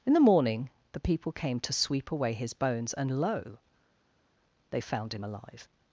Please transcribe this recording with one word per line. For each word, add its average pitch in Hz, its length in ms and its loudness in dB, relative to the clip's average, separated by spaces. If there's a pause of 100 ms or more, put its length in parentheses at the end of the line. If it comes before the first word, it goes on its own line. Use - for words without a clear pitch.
In 262 80 6
the 330 60 8
morning 131 500 6 (240)
the 175 60 -8
people 165 320 -2
came 127 300 -4
to - 120 -6
sweep - 380 -2
away 135 220 -2
his 113 200 -6
bones, 120 400 -2
and 135 280 -2
lo! 156 360 -4 (1120)
they 127 100 -2
found 113 340 -6
him 101 120 -8
alive. 104 440 -12 (240)